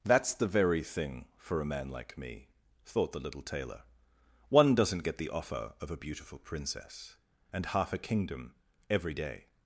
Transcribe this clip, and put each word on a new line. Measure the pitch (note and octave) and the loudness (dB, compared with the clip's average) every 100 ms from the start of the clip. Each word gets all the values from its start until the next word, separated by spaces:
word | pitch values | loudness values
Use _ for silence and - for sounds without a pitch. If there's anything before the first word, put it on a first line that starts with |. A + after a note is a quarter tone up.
"That's | - B2+ - | 6 4 4
the | - G#2+ | 0 4
very | G#2 F#2 E2 | 6 6 4
thing | D2+ - D2 B1+ - _ | 0 -4 -4 -6 -14 _
for | - E2 | -4 -2
a | |
man | D2 C#2+ C2+ | 0 -2 -4
like | B1+ A#1+ - | -8 -10 -12
me," | B1+ A1 - _ _ _ | -10 -12 -18 _ _ _
thought | - A2+ E2+ | -4 0 0
the | D#2 | -2
little | C2+ C#2 | -8 -8
Tailor; | - C#2+ B1+ - - _ _ _ _ _ _ | -8 -6 -6 -12 -18 _ _ _ _ _ _
"one | C#3+ C#3+ | 6 8
doesn't | A#2 G2 F#2 | 6 4 2
get | D#2+ - | -4 -4
the | D#2+ | -4
offer | E2 - C2 A1 - | -4 -4 -6 -6 -10
of | D2 | -8
a | D#2+ | -8
beautiful | D2+ D2 - C#2 | -8 -10 -10 -18
princess | - D#2+ C#2 - - - - - _ _ _ | -8 -6 -6 -8 -10 -16 -16 -20 _ _ _
and | F#2+ F2+ | -6 -2
half | G2 F#2 | 0 0
a | F#2 | -4
kingdom | - A2 F2+ C2 A#1+ _ _ _ _ | 0 0 0 -6 -10 _ _ _ _
every | G#2 E2 | 0 0
day." | D2 D2+ A1 _ _ | -4 -6 -8 _ _